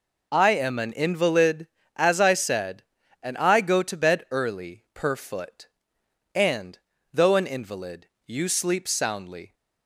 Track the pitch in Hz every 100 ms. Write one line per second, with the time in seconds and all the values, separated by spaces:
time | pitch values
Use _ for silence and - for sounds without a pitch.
0 | _ _ _ 156 202 196 131 120 113 113
1 | 160 170 170 165 165 156 165 _ _ -
2 | 165 170 190 185 - 117 95 95 _ _
3 | _ _ 127 127 160 220 180 185 185 170
4 | 156 170 - 131 123 98 90 87 _ -
5 | 151 135 - 98 90 _ - _ _ _
6 | _ _ _ 180 196 120 92 - _ _
7 | _ 139 180 196 170 131 101 101 90 85
8 | _ _ - 120 180 - 180 185 - -
9 | 120 101 90 90 90 _ _ _